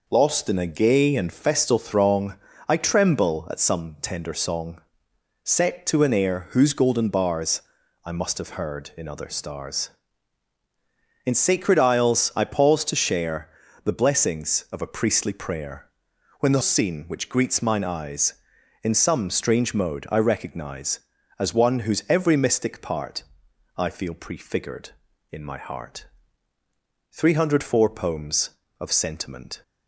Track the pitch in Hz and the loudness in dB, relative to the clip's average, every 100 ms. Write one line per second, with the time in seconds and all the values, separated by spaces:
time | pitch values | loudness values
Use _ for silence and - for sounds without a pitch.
0 | _ 113 143 - - 92 87 80 110 135 | _ 4 4 2 -2 -2 -2 2 4 6
1 | 143 135 87 - 151 147 - 113 - 104 | 4 2 -2 -2 -2 0 2 0 2 4
2 | 101 101 98 - _ - - 165 - 208 | 4 4 -2 -8 _ -12 -2 0 2 4
3 | 196 127 90 78 80 - - 90 82 73 | 4 4 2 0 -6 -4 0 0 -4 -10
4 | - 87 82 78 - 85 82 82 _ _ | -8 -6 -6 -6 -4 -4 -6 -12 _ _
5 | _ _ _ _ - - 180 175 - 151 | _ _ _ _ -4 0 0 -2 -2 2
6 | 147 107 95 92 92 123 147 143 127 117 | 4 4 2 -2 -2 2 2 4 2 2
7 | 110 95 92 82 80 - _ _ _ _ | 0 0 0 -2 -4 -6 _ _ _ _
8 | 85 85 82 - 87 - 80 71 71 - | -10 -6 -4 -6 -8 -6 -6 -8 -12 -12
9 | 80 71 69 - 73 71 69 - - _ | -12 -10 -8 -8 -8 -10 -8 -8 -8 _
10 | _ _ _ _ _ _ _ _ _ _ | _ _ _ _ _ _ _ _ _ _
11 | _ _ - 120 - 185 - 170 127 120 | _ _ -2 0 2 0 4 4 6 6
12 | 120 117 - - 107 - 143 156 - - | 4 2 0 -2 -2 4 4 4 0 -2
13 | - 90 82 78 - _ _ - 104 85 | -2 -2 -2 -4 -8 _ _ -6 -4 2
14 | 127 135 95 80 78 - - 87 82 - | 2 2 0 -2 -4 -4 -4 -8 -8 -2
15 | 113 - 107 - - 82 71 67 _ _ | 0 0 -2 -6 -6 -6 -8 -12 _ _
16 | _ _ _ _ 139 135 - - 104 78 | _ _ _ _ 2 2 2 0 0 -2
17 | 80 82 - 127 127 - 117 107 92 85 | -8 -10 -2 0 0 0 0 0 -2 -4
18 | 76 71 - - _ _ _ _ 110 110 | -6 -2 -4 -4 _ _ _ _ -2 2
19 | - 151 92 - - 117 120 107 87 71 | 2 0 -2 -2 2 2 2 -2 -2 -4
20 | - 110 110 107 80 85 71 67 69 - | 0 2 2 0 -4 -10 -10 -8 -8 -8
21 | _ _ _ _ 95 113 120 127 107 101 | _ _ _ _ -2 2 2 2 -2 -2
22 | - 175 180 147 131 - 117 - - 80 | 0 2 4 4 2 0 -4 -8 -6 -6
23 | 67 - - - _ _ _ - 87 - | -6 -12 -16 -20 _ _ _ -4 -4 -2
24 | 90 80 - 87 - - - 64 - - | -6 -6 -12 -12 -4 -4 -4 -12 -14 -20
25 | _ _ _ 82 73 67 - 65 58 - | _ _ _ -12 -10 -10 -10 -10 -10 -16
26 | - _ _ _ _ _ _ _ _ _ | -20 _ _ _ _ _ _ _ _ _
27 | _ - 160 156 156 147 - 117 110 - | _ 0 2 2 2 0 2 4 4 2
28 | 92 78 76 - - _ _ _ 78 - | -4 -4 -4 -4 -4 _ _ _ -4 -2
29 | 82 78 - 64 64 - _ _ | -2 -8 -12 -12 -14 -18 _ _